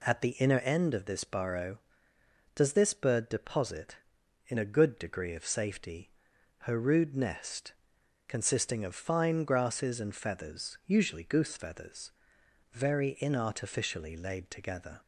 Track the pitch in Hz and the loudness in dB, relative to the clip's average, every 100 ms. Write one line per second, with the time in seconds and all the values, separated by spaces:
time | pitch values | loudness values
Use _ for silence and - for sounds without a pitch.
0 | - 120 123 - 131 131 131 160 175 113 | 2 2 0 4 4 6 4 2 2 0
1 | 92 95 - 98 92 90 90 104 _ _ | -2 -6 -2 -2 0 -2 -4 -8 _ _
2 | _ _ _ _ _ - 139 202 202 - | _ _ _ _ _ 2 4 6 4 2
3 | 135 120 113 110 - 156 120 78 - - | 2 2 0 -6 -2 -2 0 -4 -10 -18
4 | _ _ _ _ - 120 104 113 156 110 | _ _ _ _ -6 -4 2 6 6 4
5 | 82 - 90 82 - - 104 - - 82 | -8 -4 -4 -6 -4 -2 -2 -4 -10 -12
6 | - _ _ _ _ _ - 117 123 160 | -14 _ _ _ _ _ -2 0 4 4
7 | 156 135 117 - - - - _ _ _ | 4 2 0 -2 -8 -10 -12 _ _ _
8 | _ _ - 117 - 127 - 117 95 - | _ _ -6 -2 2 2 0 -2 -4 -6
9 | - 165 165 160 147 127 123 - 131 120 | -2 2 2 2 2 2 2 -2 -4 -2
10 | 104 - 110 95 78 73 - - - 214 | -6 -4 -4 -4 -8 -10 -12 -12 2 2
11 | 190 - 85 151 156 - 82 82 82 - | 2 -4 0 0 0 -4 -10 -12 -14 -14
12 | - _ _ _ _ _ _ 117 139 147 | -16 _ _ _ _ _ _ -2 0 2
13 | 139 135 139 135 110 - - - - 87 | 0 0 0 2 0 -2 -6 -4 -4 -6
14 | 78 82 90 95 92 - 95 90 80 78 | -8 -8 -6 -6 -8 -10 -8 -8 -10 -16